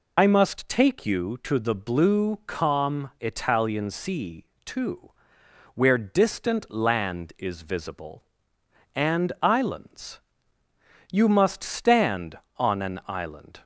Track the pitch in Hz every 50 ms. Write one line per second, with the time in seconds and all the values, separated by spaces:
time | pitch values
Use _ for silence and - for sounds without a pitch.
0 | _ _ _ 170 190 202 202 202 196 - - - - - - - 262 277 262 -
1 | - 107 98 90 87 95 120 131 - - 147 123 107 117 110 98 98 - 120 139
2 | 165 196 208 208 208 214 214 - _ - - - 170 151 143 143 143 143 147 143
3 | 139 131 _ _ 117 113 - - - - 120 113 113 110 107 107 104 101 - -
4 | - 190 190 160 107 87 82 80 _ _ _ _ _ - - 247 254 208 95 -
5 | - - _ _ _ _ _ _ _ _ _ _ - _ _ 117 127 131 127 120
6 | 107 92 _ 175 214 226 - - - 233 226 220 - - 107 110 110 113 117 113
7 | 101 95 90 87 85 80 - _ 95 95 90 85 85 78 95 87 80 82 76 -
8 | 80 78 - - _ _ _ _ _ _ _ _ _ _ _ _ _ _ _ 135
9 | 147 156 165 170 180 175 - _ - - 220 262 262 180 87 78 - - _ -
10 | - - - - _ _ _ _ _ _ _ _ _ _ _ _ _ _ _ _
11 | _ _ 180 196 226 214 208 202 196 180 - - - - - - - 240 233 233
12 | 202 123 101 90 87 80 - - _ _ _ - 127 113 101 98 98 95 92 92
13 | _ - 98 92 87 82 - - - - - - _